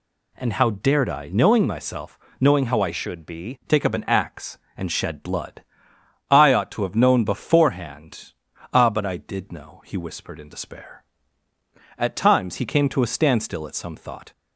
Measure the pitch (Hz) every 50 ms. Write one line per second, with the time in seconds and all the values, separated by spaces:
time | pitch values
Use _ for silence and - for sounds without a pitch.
0 | _ _ _ _ _ _ _ - 131 120 101 - 131 117 107 98 - 135 147 147
1 | 127 92 76 71 73 73 90 104 139 196 240 233 180 113 85 73 - - - 78
2 | 73 - - _ _ _ _ _ 127 143 147 143 135 117 123 110 98 87 82 -
3 | - 107 90 82 80 - 82 82 85 110 127 _ _ - 156 147 - - 104 110
4 | - - 120 107 90 - _ - - - - _ _ _ _ - 98 87 - -
5 | - 85 76 73 _ 87 92 85 - - _ - _ _ _ _ _ _ _ _
6 | _ _ _ _ _ _ 139 143 151 143 127 107 98 _ - - 101 90 92 110
7 | 123 127 131 123 107 95 98 - - - - 165 160 131 92 92 87 80 71 76
8 | 76 90 - - - - _ _ _ _ _ _ - - - 127 123 117 104 107
9 | 98 98 92 82 - - - 98 95 _ 87 76 71 76 - - _ - - 90
10 | 85 82 - - _ - 82 78 76 73 - - - _ - - - - - -
11 | _ _ _ _ _ _ _ _ _ _ _ _ _ _ _ _ _ _ - -
12 | 120 - - - - 202 196 131 92 92 - - 120 - - 147 143 135 - 139
13 | 123 - - - 160 143 127 110 - - - 82 78 76 - - - 90 80 -
14 | _ - 69 - - - _ _ _ _ _